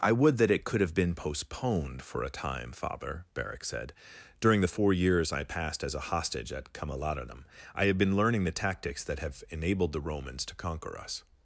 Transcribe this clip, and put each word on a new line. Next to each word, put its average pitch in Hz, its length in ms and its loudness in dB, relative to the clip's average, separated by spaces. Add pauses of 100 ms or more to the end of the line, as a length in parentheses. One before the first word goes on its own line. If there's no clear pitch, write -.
"I 101 80 4
would 131 280 6
that 113 100 8
it 98 140 4
could - 180 0
have 82 140 2
been 87 180 4
postponed 76 880 -4
for 60 220 -6
a 65 60 -4
time, 64 420 -6
father," - 540 -8 (100)
Beric - 280 -6
said. - 300 -8 (460)
"During 110 220 8
the 90 60 6
four 101 260 4
years 90 380 4
I 71 120 -4
passed 78 400 -4
as 73 100 -4
a 73 60 -4
hostage 71 520 -4
at 65 220 -10
Camalodunum 67 720 -6 (300)
I 98 100 2
have 98 140 4
been 98 160 4
learning 107 280 4
the 85 80 2
tactics - 520 -4
that 71 160 -4
have 73 300 -8
enabled 85 440 0
the 78 80 -2
Romans 67 440 -6
to - 100 -14
conquer - 420 -6
us. - 260 -10 (220)